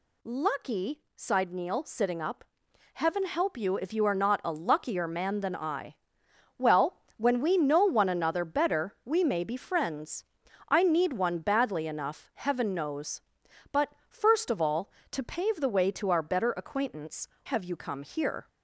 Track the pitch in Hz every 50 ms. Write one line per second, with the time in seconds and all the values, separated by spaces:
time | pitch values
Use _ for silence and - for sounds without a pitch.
0 | _ _ _ _ _ 214 240 262 294 392 539 539 - - 233 185 185 240 294 _
1 | _ _ _ - - - 220 190 190 175 175 185 175 175 190 269 320 - - -
2 | 214 180 175 165 156 175 226 _ - _ _ _ _ _ _ _ _ _ _ -
3 | 285 330 339 403 392 359 - 320 381 392 _ 247 214 185 185 196 190 185 220 220
4 | 214 208 202 190 196 202 208 - - 165 156 156 165 208 285 349 - 262 202 180
5 | 170 165 165 170 185 196 202 208 196 190 180 - 156 156 147 131 - 110 - _
6 | _ _ _ _ _ _ _ _ _ _ _ - 254 240 185 185 240 370 - _
7 | _ _ _ - 220 240 240 247 247 330 381 370 302 262 302 339 403 392 269 226
8 | 196 185 180 175 170 160 160 180 175 165 - 277 330 294 180 156 165 202 _ _
9 | _ - 294 359 370 294 190 175 175 175 240 254 - - 370 339 254 175 156 147
10 | 156 - - - - _ _ _ _ _ - - - _ 277 339 381 359 311 339
11 | 359 320 277 190 185 175 175 170 160 214 202 220 254 220 202 165 160 156 151 151
12 | 143 139 - - - _ _ - - 269 269 247 247 208 185 175 151 147 143 143
13 | 151 - - - _ _ _ _ _ _ - - - - - 285 294 - _ _
14 | _ _ - - - 427 453 415 - - 220 170 165 151 151 165 196 _ _ -
15 | _ _ - - 247 - - 320 370 427 415 349 285 254 196 190 180 190 202 -
16 | 214 190 180 170 151 156 190 180 208 240 - - - - - 269 277 - - 156
17 | 147 156 - - - _ _ _ _ - 285 220 180 175 175 - - 196 143 139
18 | 139 - - 320 320 202 - - - _ _ _